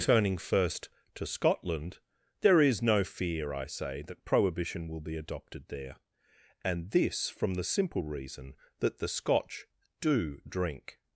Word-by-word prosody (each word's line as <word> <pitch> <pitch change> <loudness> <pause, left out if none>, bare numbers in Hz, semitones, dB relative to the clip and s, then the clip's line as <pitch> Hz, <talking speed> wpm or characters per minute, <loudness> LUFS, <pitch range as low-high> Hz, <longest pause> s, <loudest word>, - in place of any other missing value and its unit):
Turning 100 -4 +5
first 85 - 0 0.2
to - - -6
Scotland, 85 0 0 0.4
there 190 -5 +8
is 135 -7 +5
no 110 -4 +5
fear, 80 -6 -3
I 70 -1 -4
say, 70 +1 -5
that - - -13
prohibition 85 -2 +1
will 80 0 -6
be 80 +1 -6
adopted 80 -1 -9
there: 65 -1 -9 0.7
and 90 -1 -1
this - - +2
from 95 - -2
the 90 0 -2
simple 185 - +1
reason 65 -3 -8 0.2
that - - 0
the - - -3
Scotch - - 0 0.3
do 110 - +1
drink. 90 -7 -4
85 Hz, 145 wpm, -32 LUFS, 75-100 Hz, 0.7 s, there